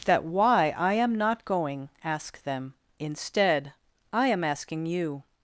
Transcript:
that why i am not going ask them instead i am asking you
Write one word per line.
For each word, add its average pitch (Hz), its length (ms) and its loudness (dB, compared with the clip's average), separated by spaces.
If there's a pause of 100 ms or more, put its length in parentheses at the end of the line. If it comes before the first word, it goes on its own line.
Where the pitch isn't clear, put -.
that 170 180 4
why 180 540 4
i 185 160 0
am 233 220 2
not 220 300 -2
going 143 440 -4 (140)
ask - 400 -6
them 131 300 -6 (260)
instead 151 720 0 (400)
i 247 140 2
am 190 160 0
asking 156 420 -4
you 165 380 -4 (200)